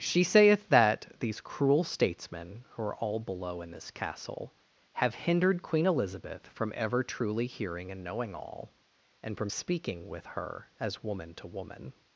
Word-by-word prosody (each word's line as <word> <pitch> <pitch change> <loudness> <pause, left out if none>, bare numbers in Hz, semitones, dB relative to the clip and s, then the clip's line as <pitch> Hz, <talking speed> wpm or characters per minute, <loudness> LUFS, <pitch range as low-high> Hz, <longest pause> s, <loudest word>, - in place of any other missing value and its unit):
She 180 - +4
saith 210 +2 +8
that 115 -7 +5
these 110 -3 -3
cruel 140 +3 +3
statesmen, 90 - -3
who - - -9
are 105 -1 -3
all 110 -1 -3
below 90 -5 -6
in 85 - -11
this 85 - -12
castle, - - -8 0.4
have - - 0
hindered 175 +1 +4
Queen 160 -1 +1
Elizabeth 115 - -1
from 110 -2 -5
ever 120 +3 0
truly 115 -2 -2
hearing 90 -7 -7
and 95 -1 -11
knowing 105 +3 -5
all, 75 - -12 0.5
and 110 -2 -7
from 105 -2 -3
speaking 100 - -4
with - - -11
her - - -9
as - - -5
woman 95 -6 -7
to - - -14
woman. 65 - -11
110 Hz, 165 wpm, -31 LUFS, 95-145 Hz, 0.5 s, saith